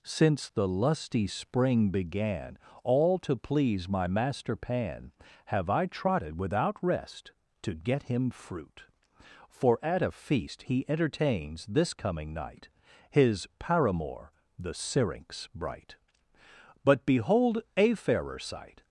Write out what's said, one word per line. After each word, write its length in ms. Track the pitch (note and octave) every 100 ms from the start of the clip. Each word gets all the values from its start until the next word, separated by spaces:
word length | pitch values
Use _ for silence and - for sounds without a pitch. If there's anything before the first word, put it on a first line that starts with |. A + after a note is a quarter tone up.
Since 460 | - - D#3 D3 -
the 180 | - G2
lusty 600 | F#2 B2+ D#3 - A#2+ G2
spring 600 | - - B2+ C3 A#2+ G#2
began, 680 | F#2+ F2 G2+ G#2+ F2 B1+ - - -
All 360 | - C3 E3 F#3
to 160 | -
please 520 | B2+ - C#3+ C3+ G2 F2+
my 200 | F#2+ F2+
master 480 | G2 C3 C3+ -
Pan, 560 | G#2+ - B2 G#2 B1 B1+ _ - -
Have 240 | - G#2 F2
I 160 | B2
trotted 540 | F3+ - F#3 F#3+ D#2+ D#2+
without 360 | F#2+ G2+ E3 G#3+
rest 500 | F3+ A2+ - - - _ _ _
To 120 | -
get 280 | D#2+ D#2 C#3
him 280 | - B2 B2+
fruit; 540 | - - F2+ C#2+ - - _ _ _ - - -
for 300 | - B2+ A2+
at 180 | D#3 F3+
a 100 | A#2
feast 520 | - - C#3 F2 -
He 220 | - B2+ -
entertains 800 | D#3 E3 - D3+ G2+ D2 D#2+ -
this 260 | A2 F3
coming 400 | - G#2+ D#2+ D#2
night 360 | D#2+ B1 - - _ _ - _
His 360 | D3 B2+ G2+ - _
paramour 720 | - E3+ B2 F2 D2 A#1 - _ _ -
the 160 | E2+
Syrinx 760 | D2+ - C#3+ G#2 B1+ - - -
bright: 440 | - D#2 B1 - - _ _ _ _ - - - -
But 220 | - C#3
behold 560 | - C3 G#2 A3+ B3 A3 - -
a 160 | A3
fairer 460 | A3 - A#2 C#2 C2
sight! 400 | - - - - _